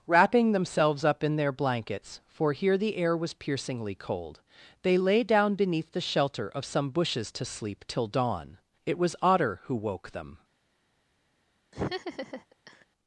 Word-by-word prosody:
Wrapping 200 +7 +7
themselves 160 -6 +2
up 150 0 +3
in 150 0 +1
their 145 -2 +1
blankets, 130 -5 -4
for 150 -2 0
here 190 +6 +2
the 210 +1 -1
air 170 -2 +2
was 170 -1 -4
piercingly 125 -7 -5
cold, 85 -2 -8 0.4
they 185 -1 +4
lay 190 +5 +4
down 210 -3 +4
beneath 170 -5 -1
the 180 - -3
shelter 145 -4 0
of 140 - -7
some 140 -3 -2
bushes 130 - -1
to - - -6
sleep 105 -4 -8
till 120 -3 -2
dawn. 110 - -3 0.3
It - - -1
was 175 -2 +1
Otter 185 +2 +4
who - - -3
woke - - -6
them. - - -12
155 Hz, 145 wpm, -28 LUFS, 130-185 Hz, 0.4 s, Wrapping